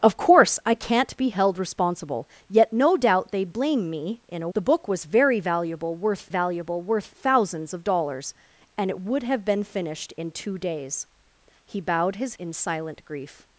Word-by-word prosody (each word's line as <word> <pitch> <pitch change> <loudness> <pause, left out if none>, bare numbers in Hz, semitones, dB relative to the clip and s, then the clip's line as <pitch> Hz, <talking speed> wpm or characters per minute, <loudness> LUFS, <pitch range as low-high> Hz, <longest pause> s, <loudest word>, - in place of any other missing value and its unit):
"Of 220 -3 +7
course, 350 0 +8
I 230 - +5
can't 235 +2 0
be 260 0 0
held 195 -3 +1
responsible, 175 -8 -3 0.2
yet 225 +2 +5
no 295 +10 +5
doubt 235 - +3
they 195 -2 -1
blame 240 - -1
me 165 +9 -7
in 170 -1 -9
a. 165 - -5
The 215 - +1
book 300 - +1
was 180 -4 -2
very 235 - +4
valuable 165 -2 -3
worth 200 +2 -3
valuable 175 -2 -3
worth 215 +2 -3
thousands 195 - +1
of 175 -2 -9
dollars. 145 -8 -2 0.4
And 195 -2 0
it 190 - -6
would 245 +10 -2
have 250 -1 -1
been 205 0 0
finished 180 -7 -7
in 165 0 -7
two 190 +3 -7
days." 155 -7 -5 0.6
He 200 - -8
bowed 175 +2 0
his 250 +1 -5
in 175 -2 -9
silent 160 -2 -5
grief. 145 -2 -13
185 Hz, 180 wpm, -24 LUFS, 165-225 Hz, 0.6 s, course